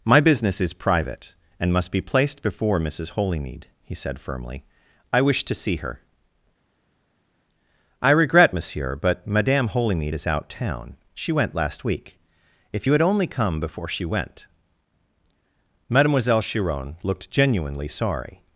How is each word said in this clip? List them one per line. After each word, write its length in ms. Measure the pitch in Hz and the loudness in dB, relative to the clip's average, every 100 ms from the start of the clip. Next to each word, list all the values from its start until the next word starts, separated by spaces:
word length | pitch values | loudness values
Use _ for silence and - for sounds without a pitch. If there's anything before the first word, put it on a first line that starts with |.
"My 160 | 110 135 | 4 4
business 400 | 151 135 107 - | 6 2 0 0
is 140 | 90 | -2
private, 640 | - - 87 67 55 - _ _ _ | -2 0 0 0 -8 -16 _ _ _
and 120 | 90 | 0
must 200 | 90 - | 2 0
be 100 | 98 | -4
placed 400 | - 131 143 - | 0 0 0 -2
before 380 | 107 - 110 92 | -6 -2 0 0
Missus 300 | 80 - 80 | 0 -4 -6
Holymead," 580 | - 98 82 67 65 - _ | -2 -2 -2 -6 -10 -18 _
he 100 | _ | _
said 240 | - - 67 | -6 -6 -6
firmly. 460 | - 65 60 65 _ _ _ _ _ | -8 -10 -10 -12 _ _ _ _ _
"I 80 | 123 | 0
wish 220 | 139 - | 2 0
to 100 | - | -2
see 220 | - - | -4 -2
her." 260 | 82 65 - _ _ _ _ _ _ _ _ _ _ _ _ _ _ _ _ _ _ _ _ | -4 -6 -10 _ _ _ _ _ _ _ _ _ _ _ _ _ _ _ _ _ _ _ _
"I 80 | 127 | 2
regret, 420 | 151 156 175 170 | 4 6 6 6
monsieur, 460 | 87 - 76 65 69 | 4 -4 -4 -4 0
but 280 | 92 87 | 0 0
Madame 440 | - 104 107 139 123 | 0 0 2 0 0
Holymead 460 | 123 117 87 76 | 0 0 0 -2
is 120 | 78 82 | -2 -2
out 240 | 76 - | -2 -4
town. 480 | - 117 62 62 69 _ | -8 -6 -6 -10 -18 _
She 180 | - - | -10 -2
went 220 | 156 110 | 0 0
last 300 | 82 76 - | -2 -2 -2
week. 340 | 117 85 - _ _ _ _ _ _ | -4 -4 -6 _ _ _ _ _ _
If 140 | 104 | -4
you 80 | 131 | 2
had 80 | 147 | 4
only 260 | 165 208 185 | 4 2 -2
come 320 | - 104 80 | -2 -2 -2
before 300 | 80 - 85 | -4 -8 -8
she 160 | - | -6
went" 420 | 82 101 - - - _ _ _ _ _ _ _ _ _ _ _ _ _ _ | -4 -4 -4 -12 -20 _ _ _ _ _ _ _ _ _ _ _ _ _ _
Mademoiselle 520 | 120 147 139 117 110 | 4 4 4 4 2
Chiron 540 | - 113 90 71 67 80 | 2 -2 -2 -2 -6 -6
looked 280 | 92 95 - | -4 -4 -2
genuinely 580 | - 139 104 71 71 73 | 2 2 2 -2 -4 -4
sorry. 520 | - 110 71 - - _ | -2 -2 -4 -8 -16 _